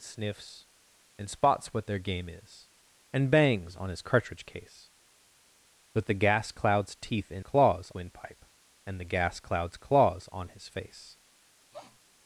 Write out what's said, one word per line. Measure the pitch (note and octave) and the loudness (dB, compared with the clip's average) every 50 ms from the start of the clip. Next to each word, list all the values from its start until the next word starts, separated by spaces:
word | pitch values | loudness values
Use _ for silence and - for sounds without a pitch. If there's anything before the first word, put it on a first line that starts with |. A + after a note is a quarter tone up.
Sniffs, | - - - - G#2+ G#2 G2+ - - - - - - _ _ _ _ _ _ _ _ _ _ | -16 -16 -10 -6 -6 -6 -6 -8 -14 -20 -20 -20 -20 _ _ _ _ _ _ _ _ _ _
and | - G#2 G2 | -14 -12 -12
spots | - - - C#3 - - - - - | -2 2 4 4 4 2 -4 -6 -6
what | A2+ - | -6 -4
their | - G#2 G2 | -2 -6 -4
game | F#2 G2+ F#2 F2+ F2 F2 | -2 -4 -4 -4 -6 -8
is, | E2+ F2 - - - - - _ _ _ _ _ _ _ _ _ - | -12 -16 -18 -20 -20 -20 -20 _ _ _ _ _ _ _ _ _ 0
and | C3 C#3 C3 | 0 2 4
bangs | C#3+ D#3 D3+ C#3 A#2+ G2 E2+ E2+ F#2 | 6 6 6 6 4 0 -2 -10 -10
on | - F#2+ F#2+ | -8 -6 -6
his | F2 - | -6 -8
cartridge | - - - A#2+ - - F#2 - - | -2 2 2 2 2 2 -14 -14 -16
case, | - - F2 - - - - - _ _ _ _ _ _ _ _ _ _ _ _ _ _ _ _ _ _ _ _ _ _ | -14 -14 -14 -14 -14 -20 -20 -20 _ _ _ _ _ _ _ _ _ _ _ _ _ _ _ _ _ _ _ _ _ _
With | A2+ - | -4 -2
the | - G#2 | -2 -2
gas | G2 G#2 G2+ G#2 A2+ A2+ - | 2 4 4 4 2 0 -6
cloud's | - - - G#2+ G2+ G#2 G2 - - | -8 0 2 2 4 2 0 -2 -10
teeth | _ - - B2 G#2+ - _ | _ -8 -4 -4 -4 -4 _
in | F2 F#2+ | -10 -12
claws | F#2+ - - C#3 C#3 A2+ E2+ F2 F#2+ - - | -10 0 4 6 6 6 4 2 -6 -12 -10
windpipe | F#2 F2+ F2 _ - - - - _ - _ _ _ _ _ _ _ _ G2+ | -10 -10 -10 _ -16 -18 -18 -20 _ -20 _ _ _ _ _ _ _ _ -10
and | G2 F2+ | -8 -8
the | F2+ | -6
gas | E2+ F#2+ F2+ F2 E2+ - - | -2 0 0 0 0 -2 -6
cloud's | - - G2+ E2+ - - - - | -6 -4 -2 -2 -2 -4 -8 -14
claws | - - C#3 C#3+ B2 F#2+ E2+ - - - | -2 2 6 6 6 6 2 -2 -14 -12
on | - F#2 F2+ F2+ | -12 -10 -10 -12
his | - - - - | -14 -18 -20 -10
face. | - F#2+ F#2+ - - - - - - _ _ _ _ _ _ _ _ _ _ _ _ - - - _ _ _ _ _ _ _ | -10 -10 -10 -10 -18 -20 -20 -20 -20 _ _ _ _ _ _ _ _ _ _ _ _ -18 -18 -18 _ _ _ _ _ _ _